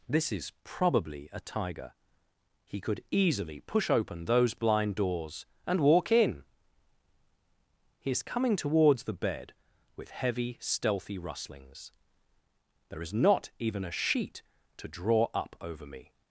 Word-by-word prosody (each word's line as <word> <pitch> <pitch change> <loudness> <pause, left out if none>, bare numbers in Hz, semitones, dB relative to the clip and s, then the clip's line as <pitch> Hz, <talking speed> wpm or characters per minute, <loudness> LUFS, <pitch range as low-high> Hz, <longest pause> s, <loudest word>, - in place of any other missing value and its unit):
This 155 +5 +1
is - - -4
probably 75 - 0
a - - -8
tiger. - - -7 0.7
He 100 - -7
could 105 +1 -3
easily 150 - +1
push - - -1
open 85 0 0
those 120 +1 +4
blind 105 -3 +1
doors 90 -6 -3 0.2
and 180 -1 +1
walk 165 +7 +6
in!... 220 - +4 1.6
He 135 - -3
is 125 - 0
coming 245 -3 +1
towards 150 -6 +4
the 110 - -4
bed 90 - -5 0.4
with - - -12
heavy 120 -1 -3
stealthy 100 -1 -1
rustlings. 70 -6 -10 1.0
There 80 - -10
is 85 +3 -8
not 185 - +4
even 105 -4 -3
a 85 - -7
sheet - - -1 0.4
to - - -9
draw 110 +5 +2
up - - -4
over 80 -3 -9
me. 70 - -15
110 Hz, 135 wpm, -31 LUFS, 85-145 Hz, 1.6 s, walk